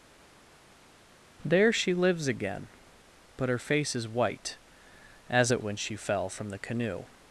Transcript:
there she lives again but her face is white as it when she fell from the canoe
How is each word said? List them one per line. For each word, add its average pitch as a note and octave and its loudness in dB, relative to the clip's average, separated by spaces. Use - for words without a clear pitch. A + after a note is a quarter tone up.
there F#3+ 4
she F#3 0
lives F3+ 2
again G2+ -4
but B2+ 0
her B2 0
face D3 -2
is A#2 -2
white A2 -2
as B2 4
it A#2 2
when G#2 -4
she G#2+ -6
fell F#2+ -2
from G#2+ -8
the F#2+ -6
canoe A#2 -4